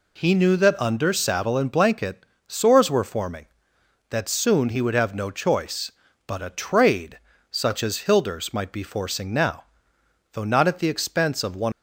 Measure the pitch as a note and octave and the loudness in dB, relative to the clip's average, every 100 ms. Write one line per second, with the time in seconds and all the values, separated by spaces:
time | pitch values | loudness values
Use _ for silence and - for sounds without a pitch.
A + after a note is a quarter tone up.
0 | _ - E3 F#3+ F#3 F#3 G3 F#3+ A#2 A2+ | _ -2 2 4 4 6 4 4 -2 0
1 | D#3+ F#3+ - F#2 G#2+ B2+ C3+ D#3 G#3 A3 | 0 0 -2 0 0 -2 0 2 2 2
2 | F#2+ F#2 _ _ _ - A3 C4 F3+ C3+ | -6 -8 _ _ _ 0 4 6 6 0
3 | - A2+ F#2 E2 D2+ _ _ _ _ _ | 0 -4 -6 -10 -16 _ _ _ _ _
4 | _ A2+ A2 - A#3+ F#3 A#2+ B2 A#2+ A#2 | _ -6 -4 -2 2 4 2 0 0 2
5 | A2+ G2+ G2+ - F#3 A#2 D#2+ - - _ | 0 -2 -8 -4 0 0 -2 -8 -10 _
6 | _ _ - F#2+ F2+ - - G3+ B3 G2+ | _ _ -10 -8 -8 -10 -2 2 4 2
7 | D#2+ - _ _ _ - A#2 G#2+ A2+ - | -6 -18 _ _ _ -4 -2 -2 -4 -4
8 | - G#3 A#2 E2 - G#2+ F#2+ G#2+ F#2+ G#2+ | 2 2 2 -8 -6 -6 -6 -8 -8 -8
9 | F#2 - F#2+ A#2+ D3+ - _ _ _ _ | -6 -6 -4 -2 -2 -4 _ _ _ _
10 | _ _ _ - G#2+ B2 E3 - D#3+ D3+ | _ _ _ -8 0 2 2 0 -4 -4
11 | - - D#3+ C3+ G#2+ F#2+ A2+ - | -4 -2 -2 -2 -8 -4 -6 -4